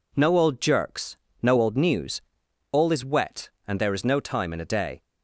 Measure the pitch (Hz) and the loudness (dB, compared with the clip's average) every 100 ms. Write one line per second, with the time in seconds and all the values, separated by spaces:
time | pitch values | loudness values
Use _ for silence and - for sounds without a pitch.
0 | _ - 151 175 160 127 - 127 73 - | _ 0 2 4 2 0 0 0 0 -10
1 | - - _ _ 120 127 113 117 175 107 | -14 -16 _ _ 2 4 2 2 0 0
2 | 67 - _ _ _ _ _ 147 165 151 | -4 -12 _ _ _ _ _ 0 2 0
3 | 135 143 - - - _ - 98 104 98 | 0 -2 -2 -10 -18 _ -6 -2 0 0
4 | 120 139 - 123 87 82 82 107 82 67 | 0 0 -2 -4 -4 -6 -4 -4 -4 -10
5 | _ _ | _ _